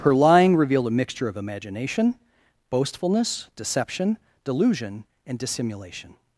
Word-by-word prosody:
Her 145 -2 +5
lying 175 +6 +8
revealed 135 -5 +2
a - - -3
mixture 125 +1 -2
of 105 - -8
imagination, 105 - -3 0.6
boastfulness, 180 - -1
deception, 205 +4 -2 0.3
delusion, 125 - -1 0.2
and 125 -2 -7
dissimulation. 110 -7 -7
130 Hz, 115 wpm, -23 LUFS, 115-180 Hz, 0.6 s, lying